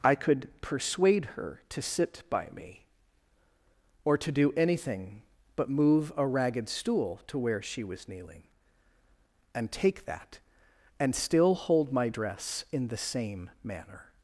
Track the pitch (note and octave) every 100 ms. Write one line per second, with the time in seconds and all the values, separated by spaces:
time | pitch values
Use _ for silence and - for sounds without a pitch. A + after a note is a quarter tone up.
0 | C3 C#3 - C#3 - _ - C#3 - -
1 | F#3+ G3+ B2 - E2 - _ - - -
2 | E3+ - - G#2 D#2+ - F2 F#2 _ _
3 | _ _ _ _ _ _ _ _ _ _
4 | D3+ D3 - C#3+ C#3+ C#3+ E3 E3+ - F#2+
5 | F#2+ G2+ _ _ _ - C3 C#3 D3 D#3
6 | D3+ D3 C#3 C3 B2+ A#2+ A2 - A#3 A3+
7 | G2+ F2 - C#3+ A#2+ G#2+ - - G2+ F#2
8 | - F#2 E2+ E2 _ _ _ _ _ _
9 | _ _ _ _ _ A#2+ A2+ - F#3+ F#3+
10 | - E2 - - _ _ _ _ _ _
11 | C3+ B2 - E3 F3+ F#3 - D#3+ C#3+ C3
12 | A#2+ A2+ G#2+ F#2 - - - D3 B2 A2+
13 | - B2+ G#2+ G2 F2 _ A2+ F2+ F2 G2
14 | - _